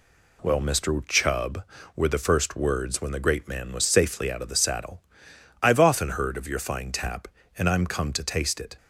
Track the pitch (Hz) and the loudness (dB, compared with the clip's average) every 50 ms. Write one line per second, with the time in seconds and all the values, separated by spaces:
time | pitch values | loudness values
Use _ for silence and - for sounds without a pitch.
0 | _ _ _ _ _ _ _ _ - 80 73 69 69 71 69 - - 80 78 73 | _ _ _ _ _ _ _ _ 0 2 2 2 2 0 -2 0 0 0 0 0
1 | 71 - - - - 71 65 60 60 65 - 95 - _ - - - - _ - | -2 2 0 2 2 2 0 0 -4 -4 -6 -8 -10 _ -20 -20 -20 -16 _ 0
2 | 80 76 71 69 - - 85 76 - - - 65 71 73 67 64 64 65 65 - | 2 2 2 0 4 4 4 4 2 -2 -4 -2 0 0 0 0 -2 -4 -4 -4
3 | 73 71 69 71 69 82 76 71 - - 67 64 62 64 64 62 - - - 95 | -4 -4 -6 0 2 2 2 0 -2 -6 -8 -8 -8 -8 -4 -4 -2 4 4 4
4 | 82 - - - 69 65 62 62 64 65 71 - - - 64 57 - - - - | 4 4 -2 -4 -4 -6 -4 -6 -8 -4 0 0 0 0 -2 -6 -8 -12 -16 -18
5 | _ _ _ - - - - - - - _ _ - 120 123 135 165 165 135 - | _ _ _ -20 -20 -20 -20 -20 -20 -20 _ _ 4 4 8 8 8 6 6 2
6 | 82 69 65 - 67 65 65 69 65 69 69 67 - - 71 64 65 65 64 - | -2 -2 -2 -2 -2 -4 -4 -6 -6 -6 -6 -4 -4 -4 -6 -6 -6 -6 -6 -4
7 | - 62 60 64 - - _ _ _ _ _ - 92 87 90 90 90 87 - - | -4 -6 -6 -8 -12 -16 _ _ _ _ _ 0 0 2 2 2 0 0 -2 -2
8 | 82 73 69 - 71 - - 82 76 - - - 69 - - - _ | -4 -2 -4 -4 -6 -2 -2 0 0 0 -4 -6 -8 -12 -14 -20 _